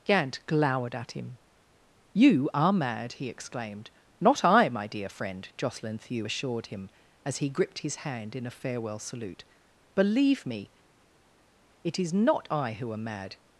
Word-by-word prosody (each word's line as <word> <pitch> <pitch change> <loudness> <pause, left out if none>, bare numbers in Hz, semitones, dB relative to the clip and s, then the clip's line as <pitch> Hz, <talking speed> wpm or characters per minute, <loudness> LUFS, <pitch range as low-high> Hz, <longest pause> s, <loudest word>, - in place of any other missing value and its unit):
Gant 185 - +2
glowered 130 -5 +1
at 120 -1 -8
him. 60 -2 -11 0.7
"You 210 - +7
are 170 +7 +5
mad!" 120 - -1
he 130 -2 -7
exclaimed. 110 -3 -10 0.3
"Not - - +5
I, - - +9
my 105 - -5
dear 105 -2 -7
friend," 95 -1 -8
Jocelyn 110 -1 -5
Thew 110 -1 -6
assured 115 +2 -4
him, 95 -2 -12 0.3
as 140 -2 -3
he 145 - -1
gripped 190 +7 -1
his 155 -5 -4
hand 120 -6 -7
in 125 -2 -6
a 125 - -11
farewell 115 -5 -5
salute. 110 -6 -10 0.5
"Believe 250 - +4
me, 110 -6 -8 1.1
it 170 0 -3
is 180 -2 -2
not 230 +11 +4
I 140 -7 -1
who 115 -1 -7
am 110 - -7
mad. 105 -4 -8
125 Hz, 160 wpm, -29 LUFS, 110-155 Hz, 1.1 s, I